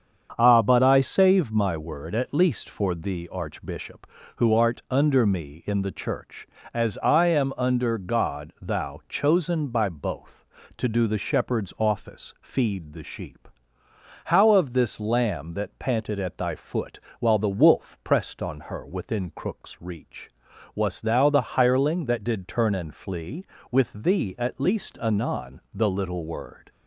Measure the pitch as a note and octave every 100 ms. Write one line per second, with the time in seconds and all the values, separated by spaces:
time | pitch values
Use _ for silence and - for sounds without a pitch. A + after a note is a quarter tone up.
0 | _ _ _ - A#2+ A#2 G#2+ B2 C3 C#3
1 | C3+ - F#3+ G3 B2 G#2+ G2+ D#2+ D#2+ D2
2 | D2+ F#2+ - D3 F#3 A#2 - - G2 F2
3 | F#2+ F2+ E2+ F#2 F2 - F2+ F2 - -
4 | - - - - A#2+ A2 A#2 A#2+ _ C3
5 | D3+ C3+ A2 F#2 C#2+ D2+ - G2+ F#2+ -
6 | - G2 - - - - - A#2+ A#2 G2+
7 | B2 D3+ F3 D#3+ C#3 B2+ B2+ B2+ A#2+ A2+
8 | F#2 A#2 F2 C#2+ D#2 _ F#2 G2+ D2 C#2+
9 | _ - C#3+ F3 E3+ E3 C#3+ A#2 G2+ D#2
10 | F#2+ D#2 - - _ - - - B2 A2+
11 | A2+ G#2 - C#3 - A#2+ G2 - A2 G2+
12 | - - - _ - - A#2 F#2+ D#2 E2
13 | F#2 - E2 - - _ _ _ _ _
14 | - - - F3 A3 G#3 C#3+ B2 A#2+ -
15 | G#2+ A#2+ A#2 D#2+ D#2 E2+ G2+ _ - A2+
16 | - G2 F#2 - F2 D#2+ - A2+ - -
17 | - - A#2 G#2+ G#2 G2+ D#3+ - - -
18 | - C3 - - F#2 D2+ - E2+ C2+ F#2
19 | - G#2+ F2+ - G2+ - - - F2 F2+
20 | - - - _ _ - - - G#2 -
21 | A2 A#2+ C#3+ C#3 - - B2 C3 C#3+ F3
22 | B2+ G2+ G#2+ G#2+ F2+ - A2+ G2 D#2+ -
23 | - F2+ E2 D3 - - - B2+ B2+ G#2
24 | C3 G3+ G#2 F#2 A#2+ - D3 A3 - -
25 | A2+ G#2 C3 C#3+ B2+ - _ G2 G#2+ F#2+
26 | F#2 F2+ D#2+ D#2 B1+ - - _